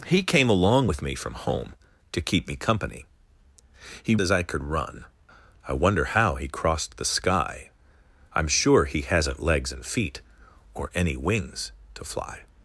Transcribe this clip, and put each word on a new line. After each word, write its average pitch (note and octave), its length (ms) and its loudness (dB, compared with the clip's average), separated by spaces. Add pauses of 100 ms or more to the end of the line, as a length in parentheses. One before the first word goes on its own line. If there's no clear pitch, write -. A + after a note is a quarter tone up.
He F#3 160 4
came C#3 260 4
along G#2+ 380 6
with E2+ 160 0
me C#2+ 120 -4
from A#1 200 -8
home - 400 -4 (380)
To - 100 -2
keep - 260 0
me C#2+ 80 -6
company. C2 480 -2 (960)
He A2+ 180 2
as F#2 100 2
I F2+ 140 2
could D2+ 180 -4
run; C#2+ 420 -4 (640)
I C2+ 60 -4
wonder E2+ 320 4
how G#2+ 320 2
he C#2+ 100 -8
crossed - 500 -2
the - 140 -4
sky? - 640 -2 (640)
I'm D#2 140 0
sure B2 360 6
he D2 160 -2
hasn't D2 420 0
legs D2 300 0
and C#2 120 -12
feet - 360 -6 (540)
Or - 200 -8
any E2 220 0
wings F2+ 560 -4 (240)
to - 80 -14
fly. - 400 -10 (200)